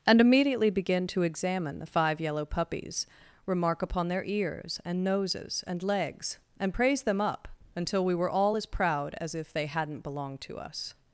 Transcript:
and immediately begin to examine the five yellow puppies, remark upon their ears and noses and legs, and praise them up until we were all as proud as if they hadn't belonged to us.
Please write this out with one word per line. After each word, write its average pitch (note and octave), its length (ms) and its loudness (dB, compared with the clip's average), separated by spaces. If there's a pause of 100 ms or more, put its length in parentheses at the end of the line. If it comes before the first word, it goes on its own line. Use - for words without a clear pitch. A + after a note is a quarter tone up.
and A3+ 140 8
immediately B3 480 6
begin F#3 380 0
to F3+ 160 0
examine E3+ 560 -2
the D#3+ 60 -8
five D#3+ 380 0
yellow D3+ 240 -2
puppies, - 600 -4 (400)
remark E3+ 360 0
upon F3 260 -2
their F3+ 160 -2
ears - 640 -4
and F3+ 180 0
noses F#3+ 640 -2
and F3 160 -6
legs, F#3+ 560 -4 (220)
and F#3+ 140 -2
praise C4 320 2
them G3+ 180 2
up - 280 -2 (260)
until F#3 300 0
we F3+ 100 2
were F3 140 0
all G3+ 280 2
as G#3+ 100 -2
proud D3+ 540 0
as E3 160 -6
if D#3+ 180 -8
they D3+ 140 -2
hadn't D3+ 360 -4
belonged C#3 380 -6
to - 160 -12
us. - 380 -10 (180)